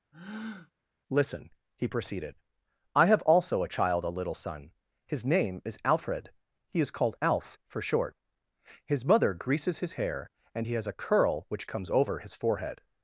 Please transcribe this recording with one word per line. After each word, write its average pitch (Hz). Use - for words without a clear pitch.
"Listen," 131
he 120
proceeded. 95
"I 156
have 208
also 160
a 85
child 87
a 87
little 87
son. 78
His 123
name 120
is -
Alfred. 123
He 175
is 143
called 117
Alf, -
for -
short. 98
His 135
mother 139
greases 143
his 175
hair 80
and 113
he 117
has 107
a 98
curl 98
which -
comes 95
over 107
his -
forehead. 87